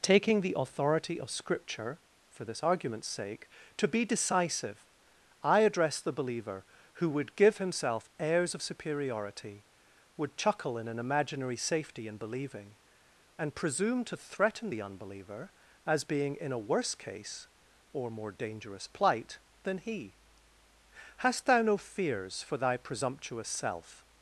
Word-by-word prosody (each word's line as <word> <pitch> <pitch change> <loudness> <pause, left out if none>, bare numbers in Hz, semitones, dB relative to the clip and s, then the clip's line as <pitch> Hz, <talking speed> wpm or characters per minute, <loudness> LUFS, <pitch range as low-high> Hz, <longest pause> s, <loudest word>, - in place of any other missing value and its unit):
Taking 205 +2 +7
the 190 - -1
authority 150 +6 +1
of - - -9
Scripture, - - -3 0.3
for - - -12
this 115 +4 -8
argument's 160 -10 +1
sake, 105 +3 -6 0.3
to 210 - +4
be 230 +3 +3
decisive, 185 -6 +2 0.6
I 205 - +8
address 175 -9 +5
the - - -2
believer 115 - -5 0.3
who 170 -2 +1
would 145 -1 -2
give 205 0 +8
himself 145 - -1
airs 170 +2 +3
of - - -6
superiority, 105 -8 -5 0.5
would 145 -2 -4
chuckle 210 - +1
in 115 0 -7
an 115 +1 -5
imaginary 135 -1 0
safety 125 -3 -1
in 105 0 -10
believing, 110 -3 -8 0.6
and 150 -3 -3
presume 205 - +1
to - - -6
threaten 210 +2 0
the 110 - -4
unbeliever 100 -1 -12 0.3
as 155 -3 +3
being 145 -2 0
in 140 -4 -4
a 125 - -2
worse 235 - +1
case, - - -10 0.4
or 120 -2 -4
more 110 -2 -8
dangerous 105 0 -8
plight, - - +2 0.2
than 190 -1 -2
he. 225 +4 -7 1.0
'Hast 255 +1 +2
thou 250 -4 +8
no 215 -2 +5
fears 100 - -3
for - - -3
thy 125 -1 +2
presumptuous 125 -3 -5
self?' - - -4
145 Hz, 140 wpm, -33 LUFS, 115-190 Hz, 1.0 s, I